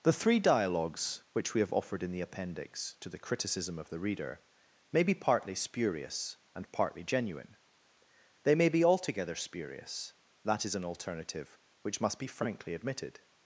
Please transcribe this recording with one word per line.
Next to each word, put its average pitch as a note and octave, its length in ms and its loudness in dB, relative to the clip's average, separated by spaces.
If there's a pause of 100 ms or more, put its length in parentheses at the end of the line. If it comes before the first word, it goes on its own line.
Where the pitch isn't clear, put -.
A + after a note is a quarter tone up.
The D#3+ 100 6
three A#3 260 4
dialogues F#2 920 2
which - 200 0
we A2 80 4
have F#2+ 120 2
offered F#2+ 280 0
in F2+ 100 -4
the F2+ 100 -4
Appendix F2 800 -8
to - 80 -10
the F2 100 -10
criticism F#2 580 -4
of D#2 120 -10
the E2 100 -6
reader F2 420 -4 (500)
may D#3+ 120 4
be F#3 100 2
partly A2+ 400 2
spurious F2+ 840 -4 (180)
and F#2 160 -10
partly F2 320 -2
genuine; F#2+ 520 -4 (880)
they D3 120 8
may E3+ 120 6
be E3 160 4
altogether G#2+ 520 2
spurious; - 800 -8 (300)
that G#2+ 220 0
is F#2+ 80 -2
an F#2+ 100 -2
alternative E2+ 760 -8 (240)
which G2+ 180 -2
must G#2+ 160 0
be - 80 -6
frankly A2 480 -4
admitted. E2 460 -6 (260)